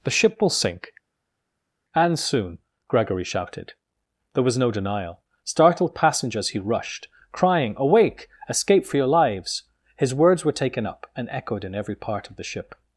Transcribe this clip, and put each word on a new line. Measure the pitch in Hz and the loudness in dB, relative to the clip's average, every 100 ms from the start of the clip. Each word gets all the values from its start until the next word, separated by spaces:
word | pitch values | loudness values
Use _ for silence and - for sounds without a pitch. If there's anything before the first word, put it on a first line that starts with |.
"The | - | -2
ship | - 226 - | 2 2 4
will | 190 | 0
sink, | - 95 87 - _ _ _ _ _ _ _ _ _ _ | 2 -2 -4 -16 _ _ _ _ _ _ _ _ _ _
and | 160 170 160 | 2 2 2
soon," | - 131 90 85 _ _ _ | 0 -2 -2 -10 _ _ _
Gregory | 123 110 95 87 | 0 2 -2 -2
shouted. | 95 90 - - - _ _ _ _ _ | -6 -6 -12 -16 -20 _ _ _ _ _
There | - | 0
was | 127 120 | 0 2
no | 123 | 0
denial. | 107 98 104 87 - _ _ | 0 -4 -4 -6 -12 _ _
startled | - - 160 170 170 | -6 6 6 6 -2
passengers | - 160 - 127 107 98 | 2 2 2 -4 -4 -4
he | 107 | -4
rushed, | 95 107 - - - _ _ | -2 -4 -4 -14 -18 _ _
crying, | - 185 180 117 98 | 0 2 2 0 -2
"Awake! | 135 214 165 - - _ - | 2 4 4 -2 -20 _ -6
Escape | - - 196 190 | -6 4 2 4
for | 143 | 0
your | 131 | 2
lives!" | 165 143 98 - - _ _ _ - | 4 2 0 -8 -12 _ _ _ -4
His | 135 | -2
words | 131 170 180 151 | 4 4 4 0
were | - | 0
taken | 131 127 104 | -4 -2 -6
up | - - | -8 -14
and | - 117 | -10 -8
echoed | 131 - 104 95 | -8 -6 -6 -6
in | 98 | -6
every | 104 101 | -6 -8
part | - 104 - | -6 -6 -8
of | 98 | -14
the | |
ship. | - 98 - - _ | -10 -10 -12 -18 _